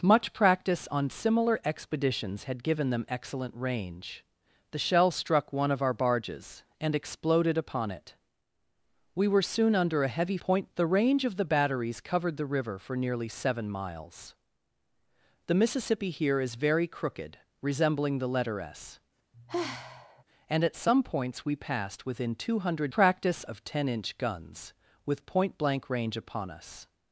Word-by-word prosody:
Much 210 +2 +6
practice 185 -3 +4
on 140 -2 -1
similar 230 0 +2
expeditions 135 -9 -2
had 125 -2 -6
given 150 -3 +1
them 120 -2 -1
excellent 125 0 -6
range. 115 -8 -6 0.5
The 150 - -5
shell 180 +3 +5
struck 150 -3 +1
one 140 +1 +1
of 140 -1 0
our 130 -1 +3
barges, 125 -3 -2 0.2
and 155 -1 0
exploded 165 +2 +2
upon 130 -9 -2
it. 95 - -13 1.0
We 195 +3 +2
were 200 -1 +5
soon 225 +2 +3
under 170 -5 +2
a 135 -2 +1
heavy 175 +6 -1
point. 185 +2 0
The 175 - +3
range 240 +10 +4
of 240 -7 -1
the 200 - +1
batteries 140 -7 +1
covered 175 -3 -1
the 150 - -3
river 130 -8 -3
for 130 +6 -7
nearly 125 -2 -2
seven 115 -2 -2
miles. 85 -5 -9 1.1
The 170 - +3
Mississippi 220 -3 +1
here 140 -3 +1
is 125 -3 -3
very 150 +6 +2
crooked, - - -7 0.2
resembling 145 -1 +1
the 130 - -2
letter 120 -5 -1
S, 80 -5 -13 1.5
and 160 +2 +2
at 165 - +1
some 255 +3 +4
points 125 - -4
we 145 0 -1
passed 100 -6 -5
within 120 -2 -3
two 220 - -2
hundred 160 -7 -2
practice 185 +1 +4
of 115 -1 -12
ten 145 -2 -2
inch 115 -4 -4
guns, 105 -10 -6 0.3
with 145 0 -2
point 185 +1 0
blank 140 -3 -1
range 115 -3 -2
upon 105 -4 -7
us. 75 - -15
145 Hz, 155 wpm, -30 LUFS, 125-175 Hz, 1.5 s, Much